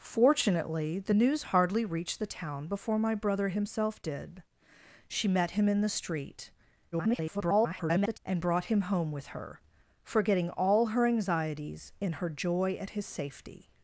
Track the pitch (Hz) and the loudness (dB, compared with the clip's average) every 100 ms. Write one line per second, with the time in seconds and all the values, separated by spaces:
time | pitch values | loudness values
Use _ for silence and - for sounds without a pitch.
0 | - - 247 254 - 170 - 160 156 185 | -6 4 6 6 2 0 -2 -4 -4 -4
1 | 196 208 247 294 - 180 180 214 220 190 | 2 4 4 2 2 4 4 0 -2 -4
2 | 185 - 208 - 160 143 156 196 - 220 | -4 -6 -6 -6 -8 -8 -6 -6 -2 0
3 | 220 214 208 196 196 190 208 - 214 - | 0 0 0 0 0 0 -2 -2 -2 -4
4 | 160 139 - 170 - _ _ - - - | -8 -8 -10 -16 -20 _ _ -20 -20 -20
5 | _ - 196 185 175 208 208 202 208 - | _ -2 2 2 2 2 2 2 0 -2
6 | - 156 135 - - _ _ _ _ 165 | -4 -6 -6 -14 -20 _ _ _ _ -2
7 | 165 233 160 202 180 202 226 175 160 175 | 0 0 -2 -2 2 4 2 0 0 2
8 | 202 220 - 180 175 175 - 214 180 190 | 2 -2 -4 -2 2 0 2 0 2 0
9 | 156 143 - - - - _ _ _ _ | 0 -6 -8 -10 -12 -14 _ _ _ _
10 | - 226 196 185 175 - 185 214 233 226 | 0 0 4 2 0 0 4 4 4 2
11 | 240 233 196 165 156 151 151 156 - - | 2 2 2 0 0 -4 -8 -8 -14 -6
12 | 196 151 175 147 175 175 185 185 190 208 | -4 -2 -4 -2 -2 0 0 -2 -6 -6
13 | - - 143 - - - - _ | -8 -6 -8 -10 -16 -18 -20 _